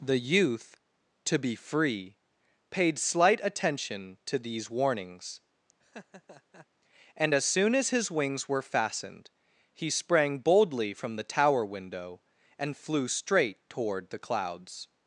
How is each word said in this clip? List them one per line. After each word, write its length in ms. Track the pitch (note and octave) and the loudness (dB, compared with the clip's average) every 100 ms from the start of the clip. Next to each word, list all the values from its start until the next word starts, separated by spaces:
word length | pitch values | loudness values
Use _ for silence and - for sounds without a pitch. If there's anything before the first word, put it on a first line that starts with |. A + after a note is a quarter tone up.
The 140 | C3+ C3+ | 0 0
youth, 600 | B2 F#3+ E3 A2+ - - _ _ _ _ | 4 4 4 0 -8 -20 _ _ _ _
to 120 | - - | -2 0
be 160 | B2+ | 0
free, 640 | A2 - D3+ D#3 G#2 F#2 _ _ _ _ _ _ | -4 -4 0 0 0 -8 _ _ _ _ _ _
paid 260 | - F3 C#3+ | 0 0 0
slight 420 | - E3+ F3 A3+ | -4 4 4 4
attention 720 | G3+ - F3 C#3+ - G2+ F#2+ F#2 | -2 -2 -2 -2 -6 -8 -10 -14
to 140 | - C3+ | -6 -4
these 280 | A#2 A2+ G#2 | -4 -8 -6
warnings; 760 | A#2 C3+ A2+ F2+ F2+ - - _ _ _ _ _ A3+ - F#3+ _ C#3+ _ D#3+ - _ _ _ - - | -2 0 -2 -8 -14 -16 -16 _ _ _ _ _ -20 -20 -20 _ -20 _ -20 -20 _ _ _ -20 -2
and 180 | D#3 | 2
as 140 | C#3 - | 2 2
soon 300 | F#3 G#3 C4 | 2 4 2
as 140 | B3 | 2
his 200 | B3 G#3+ | -2 0
wings 380 | D#3 C#3 C3+ - | -2 -2 -4 -2
were 160 | C3+ | -4
fastened, 680 | - C3 A2 - F#2+ F2+ - _ _ _ _ | 0 0 0 -4 -12 -16 -20 _ _ _ _
he 200 | - D#3 | -8 -4
sprang 480 | - - E3+ C#3+ C#3 | -4 2 4 4 2
boldly 540 | C#3 F#3+ G#3 B2+ G#2 | 4 6 4 0 -2
from 260 | G2 A#2+ A2 | -4 -8 -8
the 80 | |
tower 400 | G#2+ - D3 C3+ | -4 2 4 4
window 560 | G#2 G2+ F#2 F#2 F2+ F2+ _ _ _ - | 0 -6 -8 -10 -10 -14 _ _ _ -8
and 200 | D3 C#3 | -8 -6
flew 320 | - D#3 B2 | -2 0 0
straight 600 | - - G3 B2+ - _ | -4 2 2 2 -2 _
toward 420 | - A2 F#2+ F#2 | -4 -2 -4 -6
the 80 | G#2+ | -14
clouds. 680 | - A2+ F#2 F2+ F#2 - - _ | -4 -4 -4 -8 -14 -16 -16 _